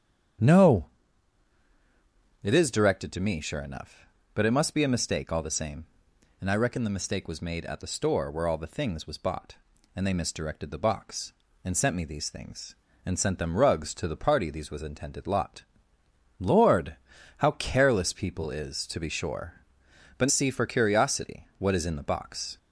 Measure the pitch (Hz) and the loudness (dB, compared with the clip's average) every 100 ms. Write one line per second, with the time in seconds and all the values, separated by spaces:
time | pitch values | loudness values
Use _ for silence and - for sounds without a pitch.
0 | _ _ _ - 110 180 185 104 - _ | _ _ _ 2 8 10 10 6 2 _
1 | _ _ _ _ _ _ _ _ _ _ | _ _ _ _ _ _ _ _ _ _
2 | _ _ _ _ 98 147 151 110 104 95 | _ _ _ _ 2 2 4 4 4 2
3 | - 87 98 82 - 76 71 65 - - | -4 -2 -2 -2 -4 -6 -6 -12 -14 -20
4 | - _ _ - 107 131 160 151 143 120 | -20 _ _ 0 2 2 0 0 2 0
5 | - 82 69 82 73 - 78 73 78 _ | 0 -2 -2 -4 -2 -6 -6 -10 -16 _
6 | _ _ _ _ 98 104 120 135 110 98 | _ _ _ _ -2 2 0 0 -2 -2
7 | - 98 87 80 85 85 - 76 - - | -2 -4 -4 -6 -4 -6 -6 -10 -8 -4
8 | 156 123 69 76 85 80 78 - 143 80 | 0 0 -2 -2 0 0 -4 -4 -4 -4
9 | - - 95 - - - _ _ _ - | -10 -6 -4 -6 -10 -20 _ _ _ -4
10 | 95 90 82 - 78 - 78 73 110 92 | 0 0 -2 -4 -8 -8 -10 -2 -2 -2
11 | - - - _ _ _ 92 90 139 87 | -8 -12 -12 _ _ _ -4 0 0 -2
12 | 76 73 - - - - - - _ _ | -6 -8 -10 -10 -16 -16 -16 -20 _ _
13 | - 90 101 87 82 87 135 82 78 - | -6 -2 0 0 -2 4 4 2 -4 -6
14 | 85 78 - 147 82 76 76 76 76 73 | -6 -2 0 2 0 -6 -10 -8 -8 -10
15 | 73 71 82 98 65 - _ _ _ _ | -12 -10 -2 -2 -2 -10 _ _ _ _
16 | _ _ _ _ 92 185 226 104 71 - | _ _ _ _ 2 4 6 4 0 -14
17 | _ - - - 147 - - 127 139 107 | _ -20 -20 0 0 0 -2 4 6 4
18 | 87 - 95 82 78 73 69 69 - - | 0 -4 -6 -4 -6 -6 -8 -8 -8 -6
19 | 80 - 80 55 87 - _ _ _ - | -6 -4 -4 -6 -8 -16 _ _ _ -20
20 | - - 127 - 139 127 113 127 107 104 | -20 -2 0 2 0 0 -2 2 4 4
21 | 135 - - - - _ 95 95 85 76 | 2 0 -6 -12 -20 _ 2 2 0 -4
22 | 69 90 - - - - _ | -2 -4 -4 -12 -12 -12 _